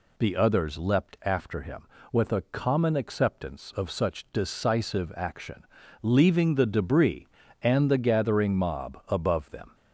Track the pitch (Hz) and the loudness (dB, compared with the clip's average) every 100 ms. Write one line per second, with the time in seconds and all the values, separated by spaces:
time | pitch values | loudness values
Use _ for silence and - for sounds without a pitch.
0 | _ _ 110 90 110 101 78 73 90 98 | _ _ -2 2 2 2 0 -4 0 0
1 | - - 98 92 - - - - - - | -2 -8 -4 -2 -4 -10 -10 -14 -16 -20
2 | - 117 110 104 - - 127 147 165 151 | -2 -2 0 -2 -4 -6 -2 0 2 -2
3 | 120 - 123 _ 67 71 - - 92 - | -4 -2 -2 _ -12 -12 -10 -8 -6 -2
4 | 104 - - 113 95 - 120 113 107 101 | -4 -4 -8 -4 -4 -2 0 0 -2 -2
5 | 85 - 87 - - - - - - - | -4 -6 -8 -8 -16 -16 -20 -20 -20 -6
6 | 110 123 180 170 165 135 120 107 90 147 | 2 6 6 4 2 2 2 0 2 2
7 | 131 67 - _ - - 117 131 143 135 | 2 0 -14 _ -20 -4 0 2 2 2
8 | 120 110 110 104 104 95 87 71 65 - | 2 2 2 2 2 2 0 -2 -8 -14
9 | - 95 85 82 - - - _ _ | -4 -2 0 -2 -4 -16 -16 _ _